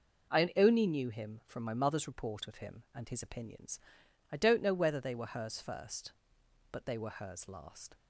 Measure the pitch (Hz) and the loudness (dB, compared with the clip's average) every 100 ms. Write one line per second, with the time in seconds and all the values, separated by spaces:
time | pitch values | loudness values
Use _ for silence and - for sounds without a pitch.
0 | _ _ _ 160 175 - 202 233 208 151 | _ _ _ 4 4 8 8 8 4 2
1 | 123 107 107 110 _ 123 113 113 139 156 | -2 -4 -10 -10 _ -6 -2 2 2 2
2 | - - 120 104 - - 101 - - 131 | -4 -6 -8 -6 -12 -12 -14 -14 -14 -12
3 | 113 120 - - 113 92 - - - - | -8 -8 -8 -10 -10 -14 -14 -14 -14 -20
4 | _ _ _ 147 220 233 202 185 160 147 | _ _ _ 2 4 6 2 4 2 2
5 | 131 120 113 123 110 - - 90 101 - | -6 -6 -6 -6 -8 -8 -10 -10 -10 -12
6 | - _ _ _ _ _ _ - - 117 | -12 _ _ _ _ _ _ -8 -6 -4
7 | 107 - 98 90 - 92 76 - - - | -6 -8 -10 -10 -12 -14 -14 -16 -18 -18